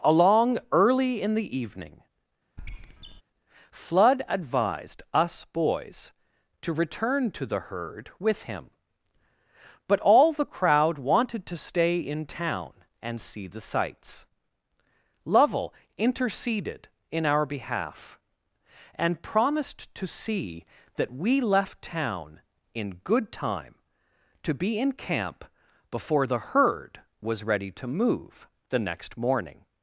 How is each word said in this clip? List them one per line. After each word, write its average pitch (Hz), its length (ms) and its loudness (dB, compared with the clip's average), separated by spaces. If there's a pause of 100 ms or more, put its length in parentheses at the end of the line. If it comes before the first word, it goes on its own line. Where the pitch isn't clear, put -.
Along 202 540 6 (140)
early 247 500 4
in 214 140 0
the 214 220 -4
evening, 92 440 -8 (1700)
Flood 226 560 4
advised 120 760 -2 (100)
us 165 320 2
boys 107 680 -4 (500)
to 170 100 -4
return 226 600 -2
to 143 120 -6
the 104 140 -2
herd 87 500 -10 (100)
with 208 240 -2
him, 85 280 -10 (1160)
but 202 120 4
all 262 340 8
the - 140 -2
crowd 160 500 2
wanted 185 480 0
to 175 120 -8
stay 175 420 0
in 151 260 -6
town 123 480 -6 (300)
and 117 180 -6
see 98 260 -8
the 107 140 -10
sights. - 640 -4 (1000)
Lovell 190 500 4 (240)
interceded 220 920 -2 (220)
in 160 160 0
our 147 180 4
behalf, 120 760 -8 (760)
and 170 280 0
promised 277 680 -2
to - 140 -6
see 110 580 -6 (300)
that 131 180 -2
we 208 260 2
left 196 440 0
town 92 580 -6 (320)
in 98 300 -6
good 220 280 0
time 85 440 -4 (680)
to - 140 -2
be 202 240 -2
in 269 140 0
camp 104 520 -6 (460)
before 139 340 0
the 120 140 0
herd 117 640 0 (200)
was 110 220 -2
ready 101 280 0
to - 160 -12
move 160 600 -2 (240)
the 127 80 2
next 90 380 -4
morning. 117 480 -2 (180)